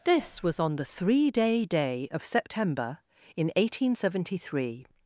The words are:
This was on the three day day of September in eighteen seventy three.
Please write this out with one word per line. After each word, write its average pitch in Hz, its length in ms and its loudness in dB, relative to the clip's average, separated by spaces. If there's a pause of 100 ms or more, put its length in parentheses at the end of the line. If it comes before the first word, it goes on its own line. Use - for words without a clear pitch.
This - 380 2
was 170 180 0
on 156 180 0
the 143 80 -4
three 262 460 2
day 226 360 2
day 139 480 0
of 160 100 -4
September 156 760 -2 (360)
in 165 220 0
eighteen 226 400 2
seventy 185 500 -2
three. 127 420 -4 (200)